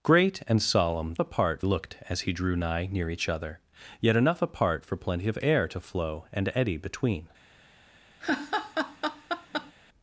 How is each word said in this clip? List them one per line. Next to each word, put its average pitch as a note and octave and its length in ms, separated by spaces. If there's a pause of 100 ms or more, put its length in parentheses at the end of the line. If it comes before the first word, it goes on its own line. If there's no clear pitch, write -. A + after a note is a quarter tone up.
Great F3+ 440
and A2 160
solemn E2 560
apart F2 420
looked F#2 340 (140)
as F2+ 120
he G2 100
drew F2+ 240
nigh E2+ 320
near F#2 200
each E2 200
other, D#2+ 320 (400)
yet A2+ 160
enough C#3+ 260
apart F2+ 420
for - 120
plenty F2+ 320
of A2 160
air C3 240
to - 120
flow D#2+ 520
and G2 240
eddy A2 200
between. F2 520 (2750)